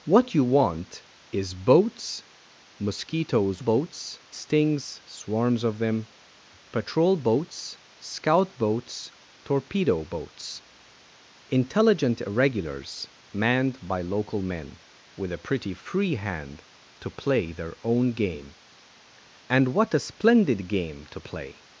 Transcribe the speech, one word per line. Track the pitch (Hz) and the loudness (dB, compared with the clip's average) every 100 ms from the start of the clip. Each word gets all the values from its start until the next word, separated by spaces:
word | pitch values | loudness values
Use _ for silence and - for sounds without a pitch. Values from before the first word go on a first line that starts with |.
What | - 202 247 | 6 4 6
you | 160 | 2
want | 123 135 104 80 90 - - - - | 4 4 4 0 -10 -14 -20 -20 -6
is | 101 92 | -4 -4
boats, | 90 98 151 220 - - - - - - - - - | -2 6 6 6 -4 -12 -12 -16 -20 -20 -20 -20 -6
mosquitoes | 104 - - 160 156 120 98 92 | -6 -6 -4 -4 0 2 2 0
boats | 120 113 170 - - - - | 2 2 0 -10 -14 -16 -18
stings, | - - 151 151 147 - - | -18 0 2 4 0 -4 -16
swarms | - - - 110 120 120 | -18 -16 -4 0 2 2
of | 117 107 | 0 0
them, | 113 110 110 - - - - - - | 0 -2 -4 -18 -20 -20 -20 -20 -6
patrol | 120 - 160 175 | -6 -2 0 2
boats, | 190 117 120 180 - - - - - | 2 2 0 -2 -12 -14 -16 -20 -20
scout | - - 156 165 185 - | -16 -6 2 2 2 -2
boats, | 107 113 - - - - - - | 0 0 -4 -16 -16 -20 -20 -20
torpedo | - 139 - 196 156 85 | -4 -2 -2 0 2 0
boats; | 80 82 71 - - - - - - - - - - - - | -2 -8 -10 -14 -14 -14 -18 -20 -20 -20 -20 -20 -20 -20 -2
intelligent | 131 127 208 226 190 131 113 | 0 0 2 4 4 0 0
irregulars | 101 104 139 113 80 69 67 - - - - | -2 0 0 0 -4 -8 -10 -14 -14 -16 -10
manned | 101 113 127 131 127 | -2 2 2 0 -2
by | 87 92 | -6 -4
local | 87 101 104 107 | -2 -2 -2 -4
men, | 95 87 71 - - - - | -4 -6 -8 -16 -20 -20 -20
with | - 95 | -8 -6
a | 87 | -6
pretty | - 135 101 | -4 -4 -4
free | 90 - 185 196 | -10 -6 -2 -2
hand | 123 101 85 69 73 - - - - | -2 -4 -6 -8 -14 -20 -20 -20 -12
to | - | -12
play | - 139 131 85 | -6 0 0 -2
their | 85 82 - | -6 -10 -6
own | 117 120 127 | 0 2 2
game. | 113 101 76 69 - - - - - - - - - - | 0 -2 -2 -14 -20 -20 -20 -20 -20 -20 -20 -20 -20 0
And | 127 127 | 2 4
what | 156 220 | 2 2
a | 147 | 0
splendid | - - 220 240 170 101 92 | -2 2 6 6 4 0 0
game | 98 82 71 76 | -2 -2 -8 -12
to | 80 | -14
play! | - 85 69 - - - | -10 -10 -10 -14 -20 -20